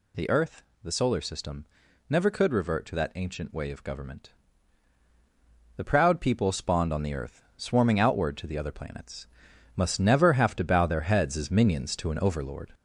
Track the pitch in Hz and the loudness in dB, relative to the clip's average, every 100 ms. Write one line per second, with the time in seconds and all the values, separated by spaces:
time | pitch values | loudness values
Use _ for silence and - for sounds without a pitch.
0 | _ - - 127 160 - _ _ 85 - | _ -6 0 0 0 -8 _ _ -8 -2
1 | 127 95 - 78 - 73 - _ _ _ | 0 0 -4 -10 -10 -10 -14 _ _ _
2 | _ 151 202 202 196 113 82 80 - 82 | _ 0 0 2 2 2 0 -4 -2 -4
3 | 78 90 90 - - 80 71 69 - 69 | -2 -4 -8 -6 -8 -6 -6 -8 -8 -8
4 | 69 69 - _ _ _ _ _ _ _ | -10 -14 -20 _ _ _ _ _ _ _
5 | _ _ _ _ _ _ _ - - 147 | _ _ _ _ _ _ _ -12 0 4
6 | 175 170 135 113 98 - - 87 85 76 | 4 2 0 2 0 0 0 2 2 -2
7 | 73 69 60 _ _ _ - 123 120 104 | -2 -6 -8 _ _ _ -2 2 4 4
8 | 117 113 80 73 78 76 73 - 71 - | 4 2 -2 -4 -8 -6 -6 -10 -14 -14
9 | - - - _ - - _ - 87 - | -16 -20 -20 _ -20 -20 _ -2 -2 2
10 | 98 139 175 135 113 - 85 90 85 80 | 4 6 6 4 2 0 2 4 4 0
11 | 78 107 73 78 71 92 117 73 64 - | 2 0 0 -4 0 4 4 2 -4 -6
12 | 82 78 98 80 67 67 - - | -4 0 0 0 -6 -10 -14 -16